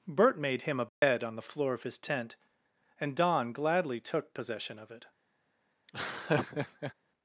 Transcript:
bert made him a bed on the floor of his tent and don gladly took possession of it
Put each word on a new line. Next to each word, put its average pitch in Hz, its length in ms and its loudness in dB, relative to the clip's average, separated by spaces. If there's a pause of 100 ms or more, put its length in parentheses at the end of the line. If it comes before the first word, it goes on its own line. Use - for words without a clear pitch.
bert 190 280 6
made 139 280 0
him 139 160 0
a 117 60 0
bed 123 380 4
on 113 120 -6
the 113 80 -10
floor 135 320 -2
of - 80 -12
his 120 160 -6
tent 123 360 -4 (640)
and 143 160 -4
don 151 380 2
gladly 147 460 0
took - 340 -4
possession 110 460 -6
of 107 100 -16
it 113 160 -18 (2250)